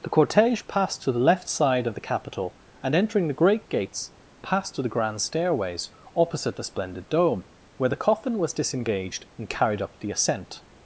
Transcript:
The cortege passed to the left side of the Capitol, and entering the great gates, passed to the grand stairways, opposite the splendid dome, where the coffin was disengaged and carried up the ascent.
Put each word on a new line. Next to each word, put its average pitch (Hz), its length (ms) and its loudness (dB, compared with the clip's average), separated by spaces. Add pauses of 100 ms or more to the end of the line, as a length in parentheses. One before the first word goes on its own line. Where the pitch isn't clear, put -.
The - 60 -6
cortege 214 580 4
passed - 360 -2
to 135 80 0
the 120 80 0
left 170 280 4
side 127 380 2
of 113 80 -2
the - 80 -8
Capitol, - 560 -4 (240)
and 135 140 -2
entering 196 320 2
the 147 80 -2
great 202 340 4
gates, - 440 -4 (280)
passed - 340 -4
to 147 60 -4
the 127 80 -2
grand 110 320 -2
stairways, 131 720 -2 (240)
opposite 151 400 0
the 110 80 -8
splendid 92 440 -6
dome, 151 380 2 (320)
where 127 120 0
the - 60 0
coffin 220 440 0
was 165 120 0
disengaged 107 760 -4 (100)
and 113 120 -10
carried 107 320 0
up - 180 -8
the 104 100 -6
ascent. - 540 -4 (220)